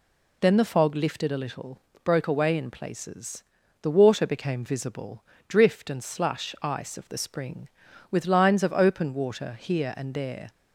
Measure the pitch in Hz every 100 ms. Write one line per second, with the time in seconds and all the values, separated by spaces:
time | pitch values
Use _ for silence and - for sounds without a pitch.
0 | _ _ _ _ 185 202 233 170 156 147
1 | 151 - 151 139 127 135 131 135 _ _
2 | - 170 160 143 151 165 127 - - -
3 | - - - - _ _ _ _ 156 160
4 | 208 208 160 143 143 123 117 135 127 117
5 | 107 113 _ _ _ 202 226 - - 131
6 | - - 165 123 - - 151 135 - -
7 | - - - - 131 170 131 _ _ -
8 | _ 185 165 185 190 202 180 - 190 -
9 | 151 131 131 - 135 120 - 175 131 -
10 | 135 135 135 123 - _ _